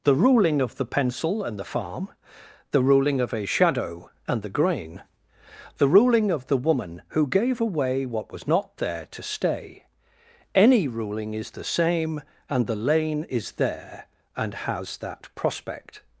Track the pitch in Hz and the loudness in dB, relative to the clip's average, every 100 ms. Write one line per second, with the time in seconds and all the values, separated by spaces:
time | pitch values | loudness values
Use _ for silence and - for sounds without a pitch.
0 | - 135 240 247 175 147 127 - 123 - | 4 4 6 6 4 2 0 -2 -2 0
1 | 127 127 160 220 143 104 90 123 90 101 | 0 0 -4 -2 -4 -8 -6 -4 -4 -6
2 | 190 _ _ - - - _ 135 131 139 | -8 _ _ -20 -20 -20 _ 2 4 4
3 | 139 139 120 113 101 - 180 127 90 85 | 4 0 0 -2 -4 2 2 2 -4 -8
4 | - _ - 123 98 123 175 135 80 85 | -16 _ -4 -4 -2 0 0 0 -6 -14
5 | - _ _ _ - - - - 139 180 | -18 _ _ _ -20 -20 -20 0 6 6
6 | 247 233 214 151 - 131 143 143 90 82 | 6 4 2 -2 0 0 2 0 -2 -12
7 | _ 160 143 185 247 240 233 160 131 135 | _ -2 2 2 0 0 -2 0 0 -2
8 | 131 110 - 90 - 170 - - 95 82 | -2 -6 -6 -8 0 0 0 -6 -4 -4
9 | 80 - - - 175 107 - - _ _ | -10 -12 -12 -2 -2 -2 -8 -18 _ _
10 | _ _ _ _ _ - 226 247 143 113 | _ _ _ _ _ 4 6 6 2 -4
11 | 104 107 107 107 107 - - - 165 170 | -4 -4 -4 -6 -8 -10 -6 0 0 0
12 | 160 151 - _ _ 135 110 107 120 160 | -2 -6 -10 _ _ -2 0 -2 0 0
13 | 156 151 156 123 - - 127 78 - - | 0 -6 -4 -6 -6 -4 -4 -4 -12 -16
14 | - _ _ - 110 113 - 95 92 - | -18 _ _ -6 -6 -4 -6 -6 -8 -10
15 | 98 85 - - 147 - - 80 - - | -10 -10 -16 -4 -4 -4 -10 -12 -14 -20
16 | _ _ | _ _